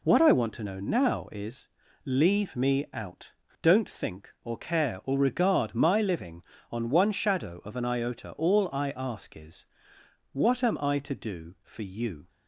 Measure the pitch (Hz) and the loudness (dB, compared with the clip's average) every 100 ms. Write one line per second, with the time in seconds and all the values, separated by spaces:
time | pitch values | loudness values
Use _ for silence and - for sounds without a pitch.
0 | 156 233 320 147 113 - 104 95 101 220 | 4 6 6 6 2 -2 -6 -4 -2 2
1 | 262 101 85 104 104 120 - _ _ _ | 2 0 -4 -8 -8 -10 -20 _ _ _
2 | 135 131 165 202 202 123 135 139 - 117 | -2 2 4 2 0 0 2 2 -2 -8
3 | 98 - - _ _ _ 165 202 196 - | -8 -12 -20 _ _ _ 6 6 2 -6
4 | 127 90 - _ 120 117 - 170 139 98 | -6 -6 -14 _ -8 -8 -2 0 0 -2
5 | - 139 139 - 180 165 110 101 156 208 | -2 2 2 2 2 2 0 2 2 2
6 | 208 165 92 82 _ - _ 117 117 151 | 0 -2 -4 -12 _ -20 _ -4 2 4
7 | 208 202 220 185 104 87 104 120 120 123 | 2 2 0 0 -4 -8 -8 -4 -2 -2
8 | 120 120 87 - 165 208 196 139 143 127 | -2 -6 -10 -2 2 2 0 -2 -4 -4
9 | 131 110 - 80 78 - - _ _ - | -6 -8 -12 -16 -16 -18 -20 _ _ -20
10 | _ _ _ 135 202 247 233 165 143 143 | _ _ _ 0 0 2 0 0 -2 -2
11 | 139 127 110 90 82 - _ - 101 98 | -4 -6 -6 -6 -10 -16 _ -10 -8 -4
12 | 117 76 71 _ | -4 -4 -14 _